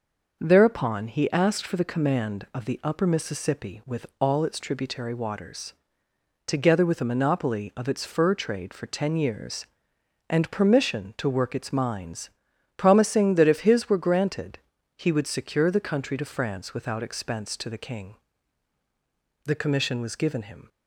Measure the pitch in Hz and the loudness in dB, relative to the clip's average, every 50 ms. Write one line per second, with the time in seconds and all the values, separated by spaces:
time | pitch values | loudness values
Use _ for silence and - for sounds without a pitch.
0 | _ _ _ _ _ _ _ _ 156 156 180 190 214 226 226 - 131 117 110 101 | _ _ _ _ _ _ _ _ 4 6 8 8 8 8 4 0 -2 -2 -2 -2
1 | 110 117 - 151 147 - - 170 180 208 208 - - - - 175 175 - - 170 | -6 -4 -2 0 0 2 2 2 2 2 0 -2 -6 -6 -2 -2 -2 -2 0 0
2 | 151 139 135 127 110 107 104 98 - _ - 127 110 131 123 - - 151 156 - | 0 2 2 0 0 -2 -6 -8 -10 _ -10 -8 -6 -6 -6 -4 -4 -6 -2 0
3 | 202 180 165 160 - - 147 - - - 147 - - 98 104 110 - 127 120 117 | 2 2 2 0 0 -4 -8 -4 -2 -4 -4 -2 -6 -12 -12 -14 -10 -8 -8 -8
4 | - - _ _ 135 139 143 151 160 147 - - - - 139 131 135 131 - - | -10 -14 _ _ 0 2 2 0 0 -2 -4 -8 -6 -6 -4 -4 -4 -8 -6 -8
5 | 120 117 120 120 117 107 104 101 87 - - - - - _ _ _ _ _ _ | -6 -8 -6 -6 -6 -6 -6 -8 -10 -14 -14 -14 -14 -14 _ _ _ _ _ _
6 | _ _ _ _ _ _ _ _ _ - - 143 127 170 160 160 180 170 165 - | _ _ _ _ _ _ _ _ _ -4 -4 2 4 4 6 6 4 2 2 0
7 | 131 117 120 127 135 143 147 - - 135 113 104 104 104 _ - 120 139 131 - | -2 -2 0 0 2 0 0 0 0 -2 -2 -2 -6 -8 _ -6 -4 -4 -4 -4
8 | - - - - 165 180 202 - - - 107 95 87 - - - - - - - | -6 -6 0 2 2 2 2 0 -4 -6 -6 -6 -8 -12 -12 -12 -12 -12 -6 -4
9 | 147 151 160 165 151 127 104 - - - - - - _ _ _ _ _ _ _ | -2 0 0 0 0 0 -2 -4 -10 -10 -10 -12 -12 _ _ _ _ _ _ _
10 | _ _ _ _ _ _ - 165 160 - - - 202 196 220 269 254 - - 110 | _ _ _ _ _ _ 2 2 2 0 0 2 6 6 6 6 4 2 -4 -6
11 | 95 95 - - - 143 127 131 127 - - - - - - 135 131 123 110 98 | -8 -10 -12 -4 -2 0 0 0 -2 -2 -2 -8 -6 -4 -2 -2 -2 -2 -4 -6
12 | 90 85 85 - - - _ _ _ _ _ _ _ _ _ - - 190 196 214 | -8 -10 -12 -14 -14 -18 _ _ _ _ _ _ _ _ _ 4 6 8 8 8
13 | 214 - - 220 202 196 190 165 156 151 151 - - 208 233 233 - - 208 180 | 6 4 2 2 2 4 6 6 6 6 6 4 6 4 4 4 4 0 -2 0
14 | - 175 175 180 196 190 - - 87 90 - - _ _ _ _ _ _ _ - | 2 2 2 2 2 0 -4 -6 -10 -12 -14 -20 _ _ _ _ _ _ _ -2
15 | - 175 160 151 143 - - 135 - - - 151 156 180 180 208 - - 160 143 | -2 0 2 2 -2 -2 -6 -8 -8 -4 0 2 2 2 2 0 -2 -2 -4 -4
16 | 135 - 143 131 147 - - - 127 110 98 90 - - - 120 - 123 110 110 | -4 -4 -6 -6 -6 -6 -4 -4 -4 -2 -4 -8 -10 -10 -10 -8 -6 -4 -6 -6
17 | 117 - - - - - 117 110 104 - - - - 110 113 107 - - 123 107 | -6 -8 -10 -10 -6 -6 -6 -6 -6 -10 -10 -10 -8 -10 -10 -10 -10 -10 -10 -10
18 | 95 92 107 _ _ _ _ _ _ _ _ _ _ _ _ _ _ _ _ _ | -10 -14 -18 _ _ _ _ _ _ _ _ _ _ _ _ _ _ _ _ _
19 | _ _ _ _ _ _ _ _ _ - 113 - - 151 143 139 - - 135 120 | _ _ _ _ _ _ _ _ _ -6 -6 -2 -2 -2 0 0 -2 -2 -4 -4
20 | 117 113 - - 156 156 147 123 104 - - - - _ _ _ _ | -6 -8 -4 -4 -4 -2 -2 -4 -8 -10 -18 -20 -20 _ _ _ _